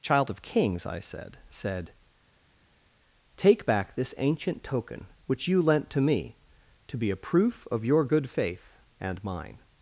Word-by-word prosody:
"Child 140 Hz, -3 st, +3 dB
of -, -, -12 dB
Kings," 90 Hz, -4 st, 0 dB
I -, -, -6 dB
said -, -, -9 dB
said, 95 Hz, -4 st, -5 dB, 1.4 s
"take 205 Hz, +3 st, +6 dB
back 100 Hz, -4 st, +1 dB
this 130 Hz, 0 st, -3 dB
ancient 155 Hz, +6 st, 0 dB
token 115 Hz, -6 st, -6 dB, 0.2 s
which 130 Hz, +3 st, -2 dB
you 185 Hz, 0 st, +5 dB
lent 155 Hz, -3 st, +4 dB
to 140 Hz, -, 0 dB
me 145 Hz, 0 st, +1 dB, 0.5 s
to -, -, -8 dB
be 110 Hz, -3 st, -1 dB
a 95 Hz, -, 0 dB
proof 190 Hz, -, +1 dB
of 115 Hz, -2 st, -1 dB
your 150 Hz, +5 st, +4 dB
good 145 Hz, -1 st, +2 dB
faith 90 Hz, -3 st, -4 dB, 0.2 s
and 95 Hz, 0 st, -6 dB
mine. 90 Hz, -5 st, -8 dB
130 Hz, 160 wpm, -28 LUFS, 100-155 Hz, 1.4 s, take